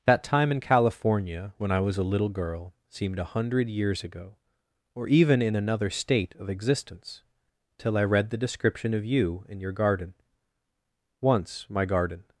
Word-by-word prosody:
"That 125 -1 +6
time 145 0 +3
in 140 - 0
California, 105 -7 +1
when 105 -2 -3
I 95 0 +2
was 100 0 -1
a - - +2
little 100 +3 0
girl, 90 -2 -7 0.2
seemed 95 -2 -5
a 90 +4 -6
hundred 120 +1 0
years 100 -3 -2
ago, 85 +4 -14 0.6
or 120 -1 -6
even 145 -4 +6
in 110 -1 0
another 105 -1 -1
state 110 -8 0
of 100 - -10
existence, 110 - -3 0.6
till 115 -1 -2
I 105 - +3
read 100 +1 +2
the 115 - -3
description 115 -2 -1
of 105 -1 -3
you 105 -7 0
in 100 -2 -13
your 95 0 -5
garden 95 -3 0 1.1
once 125 -10 +1
my 100 -1 0
garden. 90 -2 -1
105 Hz, 170 wpm, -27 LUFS, 95-115 Hz, 1.1 s, That